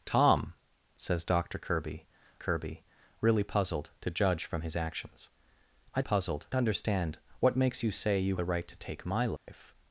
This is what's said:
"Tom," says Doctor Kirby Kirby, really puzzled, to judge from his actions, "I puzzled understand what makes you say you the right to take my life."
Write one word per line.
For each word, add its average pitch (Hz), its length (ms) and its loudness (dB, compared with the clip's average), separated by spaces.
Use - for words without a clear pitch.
"Tom," 113 500 4
says 85 260 0
Doctor - 360 0
Kirby 80 480 -4
Kirby, 80 480 -4
really 110 220 4
puzzled, 92 460 0
to 90 100 -4
judge 90 340 2
from 82 160 -4
his 80 160 -4
actions, - 540 -6
"I - 80 0
puzzled 90 560 0
understand 101 640 0
what 123 160 4
makes 131 280 0
you 113 80 0
say 101 280 0
you 95 200 0
the 87 100 -2
right 87 240 -2
to - 80 -18
take - 280 -10
my 104 200 0
life." - 500 -8